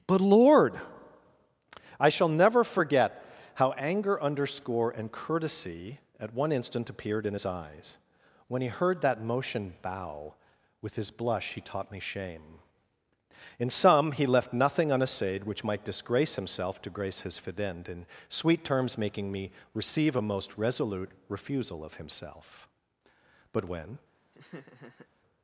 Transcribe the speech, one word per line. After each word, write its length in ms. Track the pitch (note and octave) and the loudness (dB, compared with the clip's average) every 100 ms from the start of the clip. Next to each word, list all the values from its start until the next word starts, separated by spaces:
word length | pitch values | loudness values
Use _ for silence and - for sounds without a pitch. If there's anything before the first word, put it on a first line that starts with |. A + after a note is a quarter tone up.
| - | 4
But, 140 | F#3 | 4
Lord! 580 | G3 G#3 B3+ D4 C3+ - - - - - _ _ _ _ _ - - - | 8 10 10 10 6 0 -14 -18 -20 -20 _ _ _ _ _ -20 -20 2
I 100 | C#3+ | 2
shall 200 | - E3+ | 4 2
never 340 | D#3 G3 A#3+ | 6 6 6
forget 600 | A3+ - D#3 C#3 A2 - - - - | 0 0 4 4 4 0 -20 -20 -20
how 180 | - C3+ | 0 0
anger 480 | - C#3 G3 G3 G3 | 2 -2 0 0 0
underscore 680 | C#3+ C#3+ C#3+ - - A#2 A#2 | 0 -2 -4 -4 -4 0 0
and 220 | A2 A2 | -2 -10
courtesy 880 | - - D#3+ D#3 - F#2 E2 F#2 C#3 _ _ | -10 -4 -4 -2 -6 -10 -10 -12 -16 _ _
at 140 | A2 | -8
one 180 | A#2 D3+ | -2 0
instant 380 | C#3 A#2+ A#2 A2+ | 0 -2 -6 -6
appeared 380 | G#2 G#2+ G#2+ G#2+ | -8 -4 -2 -2
in 80 | |
his 120 | G2+ | -2
eyes, 520 | G2 F2+ D2+ D2+ - - _ _ _ _ _ | -4 -6 -10 -16 -18 -18 _ _ _ _ _
when 140 | B2+ | -4
he 80 | B2+ | -4
heard 320 | G#2 F3+ F3+ | -2 -2 2
that 200 | C#3+ A2+ | 0 0
motion: 540 | A2+ B2 C3 A#2 G2 E2 | -2 -2 -2 -6 -6 -10
bow 540 | F#2 F#2+ F2 D2+ D2+ - _ _ _ _ | -10 -8 -10 -10 -14 -18 _ _ _ _
with 140 | G#2+ | -10
his 160 | - G#2 | -8 -8
blush 440 | - A#2 G#2+ - | -4 -2 -2 -4
he 60 | - | -12
taught 300 | - G2 - | -8 -8 -8
me 80 | G2 | -10
shame. 600 | - G2+ F#2 E2 D#2 D#2+ _ _ _ _ _ _ _ - - - | -10 -8 -10 -12 -18 -20 _ _ _ _ _ _ _ -20 -20 -6
In 100 | B2 | -2
sum, 440 | - F#3+ D3+ D#3 | 6 8 8 4
he 120 | C#3 | 0
left 280 | C3+ B2+ - | 4 4 2
nothing 400 | A#2+ C#3 - D#3 | 0 2 2 2
unassayed 500 | C3 C3 - G2 G2 | 2 0 -2 -2 -2
which 220 | G2+ G2+ | -6 -4
might 180 | A2 G#2 | -4 -4
disgrace 540 | - - - A#2+ D#3 - | -6 -10 0 0 0 -2
himself 440 | F#2 - F#2 - | -6 -4 -6 -6
to 60 | G2+ | -12
grace 320 | F#2 G2 - | -6 -6 -6
his 160 | F#2+ - | -8 -8
fidend, 520 | - F2+ G2+ E2+ F2+ | -8 -6 -6 -6 -12
in 160 | F2 F2 - - | -14 -14 -20 -10
sweet 340 | - D#3+ E3 | -2 0 0
terms 340 | - C3+ B2+ - | 0 0 0 -2
making 320 | G#2 G#2+ G2+ | -4 -4 -6
me 220 | G2 G2 - - | -6 -8 -12 -10
receive 420 | A2 - D#3 D#3 | -6 -4 0 0
a 60 | C3 | 0
most 360 | G#2+ G2 - - | -2 -4 -6 -4
resolute 540 | A2 B2 A#2+ F#2+ F#2+ - _ | -2 -2 -4 -4 -8 -14 _
refusal 560 | G2 - C#3 A2+ E2+ | -10 -4 -6 -4 -10
of 100 | D#2 | -12
himself. 760 | - D2+ - D#2+ D2 - - - _ _ _ _ _ _ _ _ | -14 -10 -8 -10 -16 -20 -20 -20 _ _ _ _ _ _ _ _
But 140 | A2 | -4
when 340 | F2 E2+ D#2 C3 _ _ _ - D3 D#3 - A#2+ A#2+ _ - _ _ _ | -4 -8 -10 -16 _ _ _ -20 -18 -18 -18 -20 -20 _ -20 _ _ _